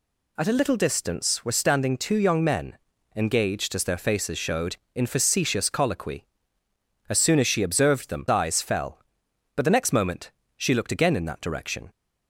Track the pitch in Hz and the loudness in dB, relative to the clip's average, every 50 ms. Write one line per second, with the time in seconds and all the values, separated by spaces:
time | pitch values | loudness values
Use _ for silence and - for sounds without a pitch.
0 | _ _ _ _ _ _ _ - 156 190 233 262 285 - 269 208 190 143 - - | _ _ _ _ _ _ _ -4 0 0 2 2 2 2 2 2 2 0 0 -2
1 | - - 85 - - - - - - 117 120 - - 165 143 139 131 131 131 123 | -2 -4 -4 -2 -2 -4 -4 -2 -4 -4 -2 0 2 2 2 2 2 0 -2 -2
2 | - - 208 214 196 185 165 160 160 160 131 90 71 65 - _ _ _ _ _ | -2 0 0 2 2 2 2 2 2 2 0 0 -4 -8 -14 _ _ _ _ _
3 | _ _ _ 107 110 107 123 117 107 95 101 104 - - - 95 - - 90 87 | _ _ _ -2 0 2 2 2 2 2 -2 -4 -6 -6 -4 -4 -2 -2 -4 -2
4 | - 113 107 98 - - 82 - - - 85 82 85 90 - _ _ _ _ - | 0 -2 -2 0 -2 -6 -6 -6 -4 -4 -4 -2 -4 -4 -6 _ _ _ _ -4
5 | 127 - - 135 - - - 202 165 - - 101 - - - - 143 120 90 - | -4 -2 0 0 0 2 0 0 0 0 -2 -2 -2 -2 -2 0 -2 -2 -2 -6
6 | - 78 71 - _ _ _ _ _ _ _ _ _ _ _ _ _ _ _ _ | -6 -10 -10 -10 _ _ _ _ _ _ _ _ _ _ _ _ _ _ _ _
7 | _ - 107 - - - 160 147 123 - - 113 98 87 - - 135 147 143 127 | _ -2 0 2 4 6 6 4 4 2 2 0 0 0 2 4 4 4 4 0
8 | - - - 71 69 - 117 101 85 82 80 - - - 110 85 71 67 - _ | -2 -8 -10 -6 -2 0 0 0 0 0 -2 -4 -2 -2 -2 -2 -2 -6 -10 _
9 | _ _ _ _ _ _ _ _ _ _ _ - 131 156 208 262 - - - 113 | _ _ _ _ _ _ _ _ _ _ _ 0 2 4 2 2 2 2 2 2
10 | 98 90 87 - - - _ _ _ _ _ _ - - 131 117 - - - - | 2 0 -4 -6 -12 -20 _ _ _ _ _ _ 0 0 0 0 0 -2 -2 0
11 | 160 180 151 95 82 80 71 _ - 87 78 65 - - - - 57 - _ _ | 2 2 2 0 -2 -4 -6 _ -6 -6 -6 -6 -6 -8 -10 -10 -10 -16 _ _
12 | _ _ _ _ _ | _ _ _ _ _